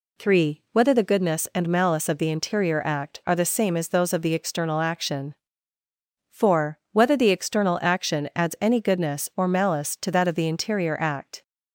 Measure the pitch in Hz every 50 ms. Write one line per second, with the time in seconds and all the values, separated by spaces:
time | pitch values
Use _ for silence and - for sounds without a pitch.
0 | _ _ _ _ - 208 196 180 160 147 151 _ _ _ _ 220 247 277 269 240
1 | 196 - 202 196 180 170 156 160 - - _ 185 175 170 175 180 185 180 160 156
2 | - - 160 151 165 160 156 160 - - - 214 196 170 156 156 - 156 151 143
3 | 139 - - - _ - 175 170 175 170 - - 220 196 170 165 165 - - 180
4 | 180 175 - 170 165 165 160 165 - - - - 170 160 156 156 160 165 170 -
5 | - - 151 139 135 147 147 _ _ _ _ _ _ _ _ _ _ _ _ _
6 | _ _ _ _ _ _ _ - 226 208 175 160 151 151 156 _ _ _ _ 214
7 | 226 247 294 247 254 208 185 - - - - 214 202 185 175 - - 175 180 185
8 | - - 170 147 147 - _ - 170 165 - _ 196 220 247 240 208 202 190 180
9 | 170 147 143 143 - - _ - 185 180 185 185 196 196 165 147 147 - - _
10 | - 190 165 180 180 180 160 175 165 160 160 165 - - 214 202 175 160 151 -
11 | 165 156 143 135 - _ - - _ _ _ _ _ _